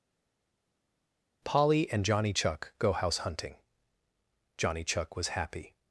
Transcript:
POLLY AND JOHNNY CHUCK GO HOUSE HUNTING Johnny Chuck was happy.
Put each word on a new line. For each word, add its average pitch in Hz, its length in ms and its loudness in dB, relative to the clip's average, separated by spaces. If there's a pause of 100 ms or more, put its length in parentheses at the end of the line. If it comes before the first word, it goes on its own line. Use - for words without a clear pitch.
(1400)
POLLY 151 480 4
AND 104 140 2
JOHNNY 107 280 2
CHUCK - 440 -2
GO 101 160 2
HOUSE 87 260 0
HUNTING - 360 -8 (1000)
Johnny 82 260 -2
Chuck - 320 -4
was 87 140 -4
happy. - 460 -8 (140)